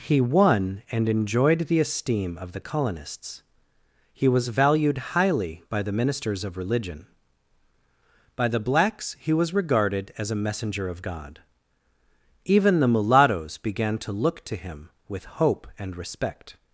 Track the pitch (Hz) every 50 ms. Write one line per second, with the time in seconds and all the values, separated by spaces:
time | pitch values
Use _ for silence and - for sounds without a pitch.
0 | - - 151 135 123 120 139 185 202 185 123 101 95 95 98 101 _ - - 113
1 | 113 110 110 110 107 104 110 120 131 147 165 160 165 - 170 160 151 - - -
2 | - - 117 104 95 90 85 80 92 87 87 95 - - - - 139 117 90 78
3 | 71 - - - - - - - _ _ _ _ _ _ _ _ _ _ _ _
4 | _ _ _ - 135 131 123 123 120 123 110 131 135 143 151 156 151 147 139 127
5 | - - - 175 185 196 170 120 95 82 78 82 - _ 113 104 98 104 101 110
6 | 120 139 135 - - 110 101 95 107 98 87 92 92 95 117 120 110 90 76 -
7 | - _ _ _ _ _ _ _ _ _ _ _ _ _ _ _ _ _ _ _
8 | _ _ _ _ _ _ _ - 120 117 117 113 104 123 135 156 185 220 - -
9 | - - - _ - 156 156 160 170 160 175 202 180 147 127 113 104 101 98 98
10 | 95 - - - 107 101 110 104 104 107 104 - 113 107 98 104 95 92 87 87
11 | 90 95 87 80 73 71 76 - _ _ _ _ _ _ _ _ _ _ _ _
12 | _ _ _ _ _ _ _ _ _ - 196 208 196 202 185 165 139 120 117 110
13 | 104 107 123 135 143 127 104 85 78 78 - - - 110 98 117 113 107 107 107
14 | - - 101 101 123 165 165 - _ - 113 90 85 92 80 73 78 - _ _
15 | _ - 101 92 - - - - 160 147 104 - - - - - 101 95 87 87
16 | 85 - - _ 139 104 - _ - - - _ _ _